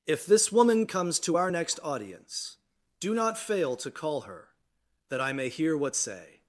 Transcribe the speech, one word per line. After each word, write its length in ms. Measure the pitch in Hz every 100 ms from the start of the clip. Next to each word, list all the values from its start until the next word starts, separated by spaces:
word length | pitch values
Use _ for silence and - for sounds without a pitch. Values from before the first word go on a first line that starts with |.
| -
If 180 | -
this 260 | - 214 -
woman 360 | 214 240 226 220
comes 320 | 190 175 165
to 180 | -
our 160 | 170 185
next 300 | 175 160 -
audience, 720 | 160 131 101 87 - - - - _ _ _ _
do 160 | 202
not 200 | 226 226
fail 400 | 220 - 202 147 123
to 120 | 139
call 320 | - 156 143
her, 280 | 101 87 - _ _ _ _ _ _
that 120 | 131
I 120 | 135
may 160 | 135 131
hear 260 | 131 160
what 220 | 156 139
say." 460 | - 117 92 78 _